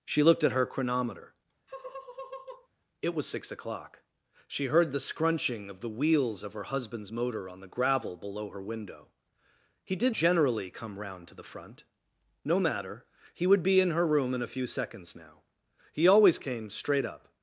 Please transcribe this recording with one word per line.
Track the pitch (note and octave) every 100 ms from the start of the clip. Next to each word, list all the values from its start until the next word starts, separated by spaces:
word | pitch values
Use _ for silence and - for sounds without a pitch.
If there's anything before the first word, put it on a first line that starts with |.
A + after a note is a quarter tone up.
She | - -
looked | C#3+ -
at | D3
her | B2
chronometer. | B2 - B2+ B2 A#2+ F2 - _ _ _ _ C5+ B4+ C5+ B4+ B4 F4+ C5 C5 - _ _ _ _
It | C3
was | B2 -
six | A#2 -
o'clock. | G#2+ A2+ G2+ D2 - _ _ _ _ _
She | - C3+
heard | D#3 E3
the | C3
scrunching | - - D#3+ E3 - A2+ G2+
of | F#2
the | A#2
wheels | A2 D#3 D#3 B2 G2
of | G2+
her | G#2
husband's | F#2+ C#3 A2+ A2+ G2+
motor | A#2 B2 A2 F#2
on | F#2
the | F#2
gravel | - B2+ C3+ A2 F2
below | G2+ G2+ G#2
her | G2
window. | F#2+ A2+ G2+ D#2 D2+ _ _ _ _ _ _ _
He | - F#3
did | B3+
generally | A3 E3+ F3 C#3+ A2 F#2
come | - A2+ G2
round | G2+ F#2 E2+
to |
the | F2+
front? | - G2+ F2 B2+ _ _ _ _ _ _
No | C#3 F#3
matter, | F3 G#2+ F#2+ A2 _ _ -
he | - F3+
would | G3
be | E3 F#3
in | F#3
her | D#3+ E3+
room | D3+ B2+
in | B2+
a | A#2
few | C3 B2
seconds | - A2+ G2+ F2 F#2
now. | D#2 D#2 _ _ _ _ _
He | - E3+
always | G#3 G3+ -
came | C#3 A#2+ G#2+
straight | - - C#3+ A#2
up. | D2+ _ _